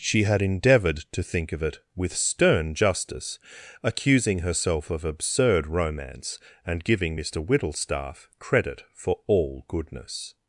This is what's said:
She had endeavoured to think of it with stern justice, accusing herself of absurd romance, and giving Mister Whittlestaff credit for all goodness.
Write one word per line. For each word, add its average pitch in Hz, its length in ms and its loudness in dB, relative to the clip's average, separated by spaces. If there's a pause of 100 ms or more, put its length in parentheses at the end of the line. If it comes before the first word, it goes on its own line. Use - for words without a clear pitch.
She 107 200 2
had 101 180 2
endeavoured 95 720 4
to - 100 -4
think 85 300 -4
of 76 100 -6
it 78 160 -2 (180)
with 90 200 -2
stern 90 580 2
justice, - 640 -2 (460)
accusing 117 560 2
herself 82 500 -2
of 82 160 -4
absurd 82 640 2
romance, 76 720 -4 (260)
and 85 180 -4
giving 92 320 2
Mister 80 280 -6
Whittlestaff 78 880 -4 (120)
credit - 540 -2
for - 340 -2
all 71 400 0
goodness. - 680 -10 (120)